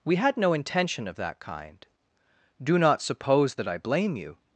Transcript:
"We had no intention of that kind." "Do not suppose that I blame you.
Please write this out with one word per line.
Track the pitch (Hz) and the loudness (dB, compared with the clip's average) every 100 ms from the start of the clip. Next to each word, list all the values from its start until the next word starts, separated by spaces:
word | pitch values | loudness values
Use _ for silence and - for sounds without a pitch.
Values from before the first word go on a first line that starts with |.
"We | 156 | 2
had | 175 269 269 | 2 2 2
no | 190 | 2
intention | 156 139 180 180 - 101 | 2 0 -2 -2 -4 -8
of | 85 | -6
that | 87 - | -8 -8
kind." | - 78 76 90 - _ _ _ _ _ _ _ | -12 -12 -14 -20 -20 _ _ _ _ _ _ _
"Do | 139 175 | 0 4
not | 160 139 | 4 4
suppose | - 135 - 139 139 | -2 -6 2 4 4
that | - 95 | 0 -6
I | 87 | -6
blame | 110 151 208 | -2 -2 -2
you. | 123 76 - _ | -4 -10 -16 _